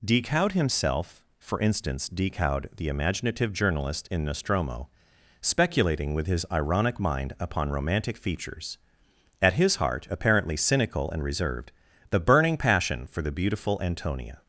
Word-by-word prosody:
Decoud 125 - +2
himself, 150 - 0 0.2
for - - -5
instance 105 -10 -1
Decoud, 85 -7 -2
the 80 - -6
imaginative 100 - -1
journalist 80 -7 -1
in 85 -4 -3
Nostromo, 75 - -3 0.5
speculating 80 - +2
with 80 0 -2
his 90 0 -1
ironic 90 +10 +1
mind 70 -9 -2
upon 75 - -3
romantic 95 - -2
features, 95 -10 -7 0.6
at 95 - +8
his 190 +4 +4
heart, - - -2
apparently 105 -8 +2
cynical 105 - +2
and 80 - -4
reserved, 70 -4 -4 0.4
the - - +3
burning 160 - +6
passion 65 - +2
for 85 - -6
the 75 -1 -4
beautiful 100 +4 -1
Antonia. 80 -8 -5
90 Hz, 135 wpm, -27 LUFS, 75-110 Hz, 0.6 s, at